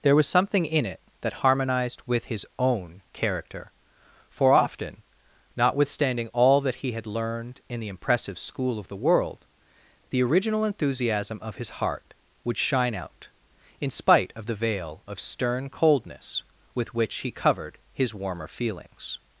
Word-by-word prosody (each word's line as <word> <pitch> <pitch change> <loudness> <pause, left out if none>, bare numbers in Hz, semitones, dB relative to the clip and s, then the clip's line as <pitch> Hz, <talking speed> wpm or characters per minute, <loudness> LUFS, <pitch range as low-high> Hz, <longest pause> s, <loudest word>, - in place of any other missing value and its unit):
There 140 -1 +6
was 150 -1 +7
something 185 0 +5
in 155 -1 +2
it 95 - -8 0.2
that - - -4
harmonized 130 -2 +2
with 120 -1 0
his 110 -5 -2
own 100 -8 -1
character; - - -4 0.6
for - - +4
often, - - +2 0.5
notwithstanding 135 -4 +2
all 125 +4 +6
that 130 -2 -3
he 130 -3 -3
had 115 0 -7
learned 115 +3 -5
in 120 -1 -5
the 110 - -6
impressive 100 -1 -1
school 125 -4 +1
of 100 - -11
the 100 - -10
world, 160 - +1 0.6
the 125 -1 +2
original 215 - +2
enthusiasm 125 - -1
of 110 -3 -8
his - - -4
heart - - -4 0.3
would 120 -1 -3
shine 125 -5 +2
out, 90 - -11 0.5
in - - -2
spite - - +5
of 115 -1 -11
the 115 - -2
veil 100 -8 -3
of 100 -1 -9
stern 125 +5 +2
coldness 150 -2 +1 0.3
with 120 -1 -4
which 115 -2 0
he - - -4
covered - - 0 0.2
his 130 -4 0
warmer 95 -6 -6
feelings. 110 -4 -6
120 Hz, 155 wpm, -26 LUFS, 110-135 Hz, 0.6 s, was